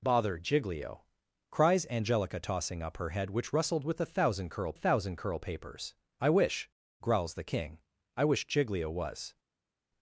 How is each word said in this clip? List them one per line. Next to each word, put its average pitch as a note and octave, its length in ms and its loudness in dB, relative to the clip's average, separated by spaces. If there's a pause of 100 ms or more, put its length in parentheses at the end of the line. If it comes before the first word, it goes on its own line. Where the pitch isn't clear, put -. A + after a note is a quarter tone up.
'Bother G#2+ 360 2
Giglio!' F2+ 640 -2 (460)
cries F3 400 6
Angelica, A2 480 0
tossing F2 420 -4
up D#2+ 160 -6
her E2+ 120 -4
head, F#2+ 200 -2
which G#2+ 240 -2
rustled D#3 320 0
with D#3 160 -2
a E3 40 0
thousand G2 440 0
curl E2+ 240 -4
thousand G2+ 440 0
curl F2 240 -4
papers. - 560 -8 (240)
'I C#3 120 4
wish,' - 380 2 (320)
growls G2+ 340 2
the F2 100 -6
King D#2+ 340 -4 (380)
'I C3+ 80 2
wish D3+ 220 2
Giglio G2 440 0
was. E2 420 -6 (680)